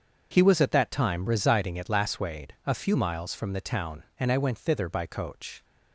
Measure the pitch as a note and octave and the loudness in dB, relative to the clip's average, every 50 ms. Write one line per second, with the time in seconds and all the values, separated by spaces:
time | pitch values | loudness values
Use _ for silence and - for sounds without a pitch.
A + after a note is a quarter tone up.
0 | _ _ _ _ _ _ - F3+ F#3 G3 F#3 - D3+ - - C#3 A#2+ _ - - | _ _ _ _ _ _ 4 6 6 6 6 6 4 4 4 2 2 _ 0 0
1 | B2+ G2+ F2 F2 F#2 A#2 A#2 G#2 - C#3 A#2 G#2+ F#2 F#2+ E2+ F2+ F2+ - G#2+ G2+ | 0 0 0 -2 0 0 0 2 2 2 2 2 0 -2 -4 -6 -4 0 0 0
2 | G#2 - - - G2+ E2+ D#2 D2+ C#2+ - - _ _ C#3 B2+ - - F#3+ G#3 D3 | 0 -2 -4 -4 -6 -6 -6 -8 -12 -14 -18 _ _ -4 -4 -4 -2 -2 0 0
3 | G#2 F2 E2+ E2 F2 F2 - - A2+ G2 G2 F#2+ - - A#2+ G2+ E2+ D#2+ D2+ - | 0 -2 -2 -4 -6 -8 -8 -8 -6 -4 -4 -6 -6 -4 -4 -4 -4 -6 -8 -10
4 | - _ _ _ C3 B2 B2+ C3+ C3+ C3+ A#2 - - - D#3 A2 F#2+ E2 - F2 | -16 _ _ _ -2 0 0 0 0 -2 -4 -4 -2 -2 0 0 -2 -2 -2 -4
5 | E2+ - - - F2 D#2 - _ - - - - _ _ _ _ _ _ | -4 -4 -6 -6 -6 -6 -8 _ -16 -16 -16 -16 _ _ _ _ _ _